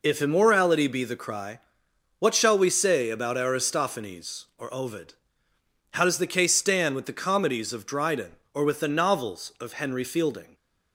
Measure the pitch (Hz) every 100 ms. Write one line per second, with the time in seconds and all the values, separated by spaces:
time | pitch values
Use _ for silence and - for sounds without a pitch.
0 | 151 143 143 165 220 202 180 156 143 127
1 | 117 120 - 104 101 117 _ _ _ _
2 | _ _ 214 214 226 208 185 - 196 156
3 | 117 110 120 123 127 131 - 160 135 -
4 | 104 87 - - - _ 117 127 131 107
5 | 80 _ _ _ _ _ _ _ _ -
6 | 180 170 175 180 180 - - 190 156 135
7 | 127 - 185 196 170 120 107 117 101 143
8 | 156 143 87 - _ 143 147 143 151 151
9 | 180 185 117 87 - _ 120 - 143 127
10 | 123 170 160 104 80 _ _ _ _